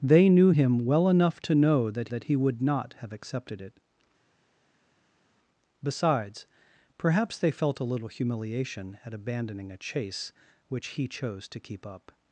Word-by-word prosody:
They 160 +7 +8
knew 185 0 +8
him 125 -8 +4
well 155 +8 +4
enough 175 -2 +3
to 160 - 0
know 145 -6 +4
that 115 0 -6
that 120 +2 -7
he 150 - 0
would 135 -3 0
not 140 0 -1
have 115 -4 -13
accepted 110 -1 -10
it. 95 - -15 2.1
Besides, 135 - -2 0.5
perhaps 180 +7 0
they 165 -3 +1
felt 145 -1 -2
a 130 - -5
little 120 -2 -5
humiliation 110 -4 -6
at 115 - -12
abandoning 110 -3 -8
a 95 - -15
chase 95 0 -7 0.4
which 125 -2 -7
he 140 - -5
chose 110 -7 -8
to 115 - -13
keep 105 -1 -14
up. 95 -4 -17
125 Hz, 155 wpm, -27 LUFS, 110-145 Hz, 2.1 s, They